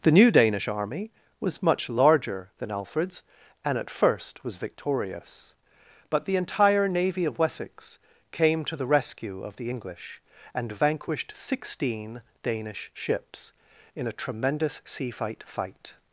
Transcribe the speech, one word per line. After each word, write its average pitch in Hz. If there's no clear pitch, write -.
The 156
new 214
Danish 110
army 110
was -
much 165
larger 120
than 107
Alfred's 151
and 139
at 110
first -
was 104
victorious, -
but 147
the 190
entire 202
navy 180
of 135
Wessex -
came 160
to 165
the 127
rescue 117
of 104
the 123
English 113
and 120
vanquished 151
sixteen 117
Danish 110
ships -
in 131
a 110
tremendous 139
sea 127
fight -
fight. -